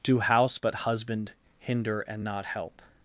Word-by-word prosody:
"Do 130 -2 +5
house 120 +2 +5
but - - 0
husband 115 -2 -2 0.3
hinder 110 -4 -1
and 110 0 -8
not 100 -2 -4
help? - - -7
115 Hz, 160 wpm, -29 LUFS, 105-120 Hz, 0.3 s, Do